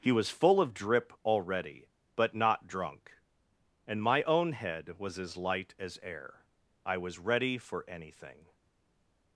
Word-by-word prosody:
He -, -, +4 dB
was 110 Hz, -5 st, +3 dB
full 195 Hz, +5 st, +7 dB
of 165 Hz, -11 st, +3 dB
drip 110 Hz, +5 st, +1 dB
already, 95 Hz, -4 st, -1 dB, 0.3 s
but 115 Hz, -1 st, +3 dB
not 110 Hz, 0 st, +3 dB
drunk, 90 Hz, -6 st, -7 dB, 0.7 s
and 105 Hz, 0 st, -4 dB
my 120 Hz, +6 st, +5 dB
own 165 Hz, +1 st, +3 dB
head 85 Hz, -, -7 dB
was 95 Hz, -1 st, -7 dB
as 90 Hz, -2 st, -8 dB
light 95 Hz, +1 st, -3 dB
as 95 Hz, 0 st, -9 dB
air. -, -, -12 dB, 0.4 s
I 95 Hz, -, 0 dB
was 90 Hz, -1 st, -7 dB
ready 120 Hz, +6 st, +2 dB
for 115 Hz, -, -8 dB
anything. 80 Hz, -4 st, -16 dB
100 Hz, 145 wpm, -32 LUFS, 90-120 Hz, 0.7 s, full